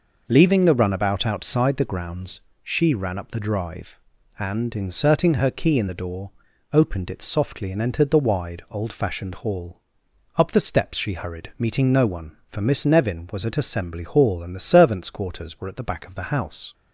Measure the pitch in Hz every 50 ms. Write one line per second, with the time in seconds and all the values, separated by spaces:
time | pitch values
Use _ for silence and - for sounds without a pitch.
0 | _ _ _ _ _ - 113 135 180 175 196 190 180 175 147 120 110 101 98 95
1 | 104 98 101 101 - 113 104 - - - - 123 123 139 139 135 135 104 98 90
2 | 87 85 87 90 92 92 - - _ _ _ _ _ - - - 170 165 135 98
3 | 92 90 90 98 - _ - 113 101 104 107 98 87 82 85 82 80 - - _
4 | _ _ _ _ _ _ _ - 104 95 101 113 120 120 113 107 98 92 - -
5 | - 147 156 - - 175 151 123 135 131 - - - 165 156 127 104 92 90 -
6 | 92 90 90 92 98 98 _ _ _ _ _ _ _ _ - 151 160 - - 98
7 | 90 - - - - - - 151 143 - - - - 95 95 104 113 123 117 -
8 | 151 139 - 151 139 117 101 90 87 85 85 87 - _ - 104 107 110 - -
9 | 107 92 - - 104 92 92 - - 113 101 92 87 87 85 _ _ _ _ _
10 | _ _ _ _ _ _ _ - 165 - - 220 - - - - - - - -
11 | - 107 92 - - 87 82 82 - - - - 117 113 - 135 135 131 131 135
12 | 127 107 87 85 82 80 - _ _ _ - 107 101 120 143 - - 147 156 165
13 | 135 107 87 82 85 87 - 95 95 113 - - - - - 110 90 87 82 85
14 | 82 - - 147 139 113 92 85 85 87 90 92 - - - 175 170 127 107 92
15 | 82 - - - 101 90 - - 85 78 - _ 95 95 - - 117 95 90 -
16 | - 92 92 98 90 - 147 139 92 - - - - - - _ _ _